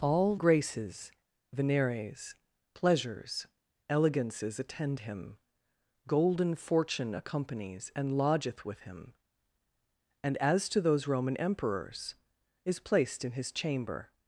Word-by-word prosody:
All 175 +8 +4
graces, 150 - +2 0.4
Veneres, 135 -6 0 0.4
pleasures, 130 - +1 0.4
elegances 140 -8 +1
attend 140 +1 -4
him, 105 -2 -10 0.7
golden 175 +3 +3
fortune 155 -9 0
accompanies 110 - -6
and 140 -1 -2
lodgeth 140 -4 +1
with 105 0 -8
him; 90 -4 -16 1.1
and 140 -1 0
as 185 +8 +3
to 210 - +2
those 150 -3 +3
Roman 130 -1 0
emperors, 185 +5 -3 0.5
is 180 -1 0
placed 130 - +1
in 125 - -4
his 125 -1 -5
chamber. 130 -6 -3
140 Hz, 105 wpm, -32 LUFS, 120-160 Hz, 1.1 s, All